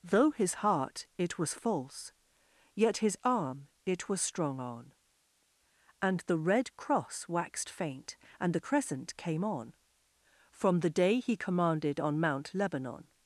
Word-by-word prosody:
Though 215 - +6
his 195 -10 +1
heart 205 -11 +1
it 175 -2 -1
was 165 -4 0
false, 155 - -4 0.6
yet 220 -1 +4
his 215 -3 +2
arm 140 - 0 0.2
it 185 +1 -2
was 195 -3 0
strong; 145 -6 0
on 120 -2 -10 1.1
And 190 -3 +2
the 175 -2 +1
Red 195 +10 +2
cross 285 -3 -1
waxed 170 0 -2
faint, 145 -7 -7 0.2
and 180 -1 +1
the 170 - 0
Crescent 260 - -1
came 165 +1 -2
on, 215 0 -4 0.8
From 185 -4 +3
the 175 - +2
day 185 +8 +4
he 250 -2 +1
commanded 165 -6 +1
on 150 +1 +1
Mount 150 -3 0
Lebanon. 150 -11 -3
175 Hz, 145 wpm, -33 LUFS, 150-205 Hz, 1.1 s, Though